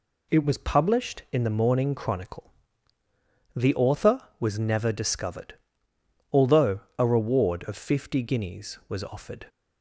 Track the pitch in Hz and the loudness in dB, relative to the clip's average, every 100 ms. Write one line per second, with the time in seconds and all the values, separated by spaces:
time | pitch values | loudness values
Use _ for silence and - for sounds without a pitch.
0 | _ _ _ 160 147 135 - 143 165 240 | _ _ _ 0 2 -2 0 0 2 0
1 | - - - 127 113 107 117 127 139 135 | -2 -14 -6 -2 0 2 2 2 0 -4
2 | - 92 92 - _ _ _ _ _ _ | -4 -4 -6 -16 _ _ _ _ _ _
3 | _ _ _ _ _ - 127 - 127 143 | _ _ _ _ _ 0 0 4 2 4
4 | 208 262 - _ 117 101 110 110 113 110 | 2 2 -8 _ -4 -2 0 0 0 -2
5 | 107 - 92 90 - - _ _ _ _ | -6 -4 -8 -8 -16 -20 _ _ _ _
6 | _ _ _ 143 131 156 123 98 _ - | _ _ _ 2 6 4 4 -2 _ -2
7 | 123 120 107 131 98 87 - 101 - 143 | 2 2 2 2 2 0 -6 -12 -2 -4
8 | - 139 117 123 95 95 - - _ 98 | 0 -4 -2 -4 -4 -10 -14 -16 _ -8
9 | 98 - - - - _ _ _ | -8 -12 -14 -16 -16 _ _ _